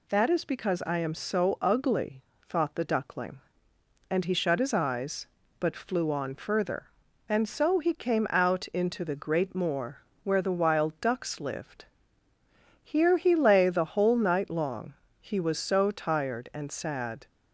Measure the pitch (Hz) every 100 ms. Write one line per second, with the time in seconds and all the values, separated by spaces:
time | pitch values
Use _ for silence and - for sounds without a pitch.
0 | _ 202 240 339 - 254 214 180 - 170
1 | 160 165 - 180 180 - 180 233 262 175
2 | 92 131 _ _ _ 170 151 - 160 143
3 | - - 117 135 _ _ _ _ _ _
4 | _ 190 180 180 180 175 269 196 143 123
5 | 143 - - _ _ _ 170 - - 180
6 | 160 143 135 135 - 214 190 - - _
7 | _ _ - 214 220 - 302 370 330 320
8 | 247 220 226 180 180 185 - 180 180 -
9 | 160 143 151 160 185 185 175 139 123 135
10 | _ _ 196 196 185 175 165 156 156 -
11 | 226 254 - - 143 - - - - _
12 | _ _ _ _ _ _ _ _ - 302
13 | 339 370 359 339 247 196 185 175 160 -
14 | 214 240 202 180 202 165 147 113 123 -
15 | _ _ - 202 165 156 - 196 202 208
16 | - 156 135 117 127 147 143 - 165 139
17 | 120 117 - _ _